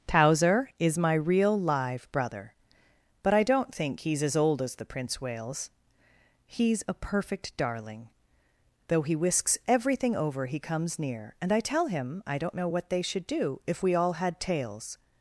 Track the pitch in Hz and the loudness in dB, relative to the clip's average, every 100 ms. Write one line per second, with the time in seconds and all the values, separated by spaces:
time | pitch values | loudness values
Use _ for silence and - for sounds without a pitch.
0 | - 170 151 156 170 214 269 _ 165 156 | 4 6 8 6 4 4 0 _ 0 2
1 | 165 160 156 185 202 214 170 139 127 127 | 2 2 2 4 4 2 0 0 -2 -6
2 | - 143 120 107 104 _ _ _ _ _ | -4 -4 -4 -6 -14 _ _ _ _ _
3 | _ _ 196 208 214 269 247 - 151 - | _ _ 2 4 4 2 0 -4 -6 -4
4 | 160 151 147 151 156 143 127 - - 139 | -4 0 0 4 2 2 -4 -6 -10 -8
5 | 127 - 131 113 113 143 - _ _ _ | -8 -6 -6 -8 -8 -8 -10 _ _ _
6 | _ _ _ _ _ - 233 226 - 180 | _ _ _ _ _ 0 0 0 -4 -8
7 | - 202 - 202 - - 127 113 110 107 | -2 -2 -2 -8 -8 -4 -4 -4 -10 -14
8 | 113 _ _ _ _ _ _ _ - 165 | -16 _ _ _ _ _ _ _ 0 0
9 | 147 156 175 - - - - 247 247 262 | 2 0 2 0 0 -2 2 2 2 0
10 | 247 220 151 135 127 151 - 160 165 - | 0 0 -2 -2 -4 -6 -4 -4 -2 -4
11 | 143 117 107 _ 180 214 - 294 339 165 | -4 -6 -10 _ 0 0 0 -2 0 -2
12 | 123 180 - 143 165 180 175 170 - 180 | -4 -8 -6 -4 -4 -4 -2 -2 -2 -2
13 | 175 196 - 311 165 135 - 175 185 175 | -2 -6 -4 -2 -2 -4 -6 0 2 4
14 | 175 160 180 165 - 160 120 104 - - | 2 0 -2 -2 -2 -2 -2 -10 -14 -14
15 | _ _ | _ _